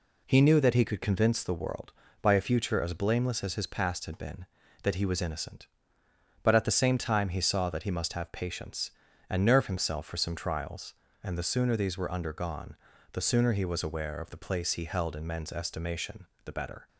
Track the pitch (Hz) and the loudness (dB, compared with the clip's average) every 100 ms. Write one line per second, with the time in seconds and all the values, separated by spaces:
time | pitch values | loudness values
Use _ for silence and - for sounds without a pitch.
0 | _ _ _ 131 143 156 135 120 113 104 | _ _ _ 6 8 8 6 4 2 0
1 | - 98 110 113 - 82 - - - _ | 0 4 2 2 -4 -4 -4 -6 -10 _
2 | _ _ 107 101 - 120 - 107 85 82 | _ _ 4 4 4 0 2 0 0 0
3 | 101 120 127 117 98 - 95 - 92 87 | 2 2 0 -2 -4 -4 -6 -2 -2 -2
4 | - 85 80 90 90 _ _ _ 101 90 | -8 -8 -10 -10 -14 _ _ _ -2 0
5 | 98 87 85 76 - - - _ _ _ | 0 0 -2 -4 -10 -12 -20 _ _ _
6 | _ _ _ _ - 110 110 - 131 127 | _ _ _ _ 6 6 4 2 2 2
7 | - 107 98 90 - 98 90 80 101 87 | 2 2 2 0 0 0 0 -2 -2 -2
8 | 85 87 82 - 90 - - - - _ | -2 -4 -6 -6 -6 -6 -10 -8 -10 _
9 | _ _ _ 92 101 131 - 92 - 76 | _ _ _ 2 6 6 4 -4 -2 -4
10 | - 80 - 85 87 76 71 - - _ | -6 -6 -4 -4 -2 -4 -4 -10 -14 _
11 | _ _ - 87 87 123 123 110 98 87 | _ _ -4 -4 -2 0 0 2 0 -2
12 | 92 90 80 78 87 73 67 - _ _ | -4 -2 -4 -4 -6 -6 -10 -14 _ _
13 | _ - - 120 120 101 92 85 80 80 | _ -6 0 2 4 2 0 -2 -4 -4
14 | 78 73 82 - - 92 85 - 82 92 | -6 -6 -10 -12 -4 -4 -2 -6 -4 -2
15 | 82 78 80 82 80 82 82 - 85 85 | -2 -4 -6 -6 -6 -8 -8 -6 -4 -4
16 | - - - _ - 76 67 50 - | -8 -12 -18 _ -10 -8 -8 -10 -16